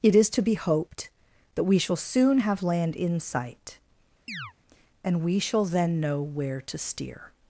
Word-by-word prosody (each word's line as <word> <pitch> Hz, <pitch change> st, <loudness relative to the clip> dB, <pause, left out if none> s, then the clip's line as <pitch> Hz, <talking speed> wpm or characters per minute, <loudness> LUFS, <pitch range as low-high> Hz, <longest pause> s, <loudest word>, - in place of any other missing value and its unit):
It 215 Hz, -2 st, +7 dB
is 215 Hz, 0 st, +8 dB
to 250 Hz, -, +2 dB
be 225 Hz, -1 st, +2 dB
hoped 165 Hz, -, -2 dB, 0.5 s
that -, -, +1 dB
we 195 Hz, 0 st, +5 dB
shall 175 Hz, +1 st, +1 dB
soon 260 Hz, -, +3 dB
have 205 Hz, -5 st, +1 dB
land 170 Hz, -2 st, 0 dB
in 170 Hz, -2 st, -1 dB
sight, 125 Hz, -5 st, -7 dB, 1.3 s
and 175 Hz, -3 st, 0 dB
we 175 Hz, +4 st, +1 dB
shall 215 Hz, +2 st, +1 dB
then 170 Hz, -3 st, 0 dB
know 145 Hz, -2 st, -1 dB
where 145 Hz, -2 st, -5 dB
to 135 Hz, -, -8 dB
steer. -, -, -8 dB
175 Hz, 170 wpm, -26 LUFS, 155-205 Hz, 1.3 s, is